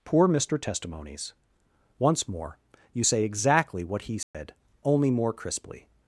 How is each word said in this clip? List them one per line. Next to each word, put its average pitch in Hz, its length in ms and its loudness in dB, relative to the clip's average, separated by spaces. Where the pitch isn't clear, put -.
"Poor 170 240 4
Mister 151 300 2
Testimonies!' 80 760 -8
"Once 151 280 2
more 80 300 -10
you 117 120 -2
say 110 240 2
exactly 107 580 0
what 95 200 -6
he 110 140 -6
said, - 360 -12
only 143 260 4
more 117 220 0
crisply. - 560 -10